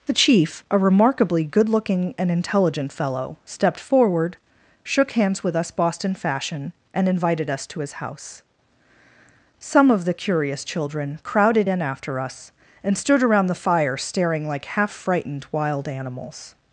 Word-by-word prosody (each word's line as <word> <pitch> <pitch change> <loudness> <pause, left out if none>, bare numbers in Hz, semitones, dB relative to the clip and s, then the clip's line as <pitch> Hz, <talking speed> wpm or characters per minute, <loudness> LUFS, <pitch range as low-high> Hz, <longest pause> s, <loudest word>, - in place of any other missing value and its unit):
The 280 - +1
chief, 175 - +4
a 200 - +4
remarkably 195 -3 +4
good 215 +8 +2
looking 200 -5 0
and 180 0 0
intelligent 170 -5 0
fellow, 130 +1 -5
stepped 195 -3 -1
forward, 180 -10 +2 0.5
shook 275 -4 +1
hands 200 -4 0
with 180 -3 -2
us 165 0 -1
Boston 170 +2 -2
fashion, 140 +1 -5 0.2
and 190 0 +1
invited 170 -4 0
us 135 -1 -4
to 160 - -8
his 145 - -8
house. - - -11 1.2
Some 280 -4 +5
of 200 -7 +1
the 180 - 0
curious 155 -7 -2
children 150 -1 -5
crowded 215 -1 +3
in 185 -2 0
after 135 -2 -5
us 130 0 -9 0.3
and 200 0 -1
stood 280 +3 +3
around 210 -6 +4
the 180 - -1
fire 160 -7 +1
staring 165 -1 -2
like 145 -2 -5
half 205 0 -1
frightened 145 -6 -4
wild 150 -1 -3
animals. 130 -2 -10
175 Hz, 155 wpm, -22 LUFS, 150-200 Hz, 1.2 s, Some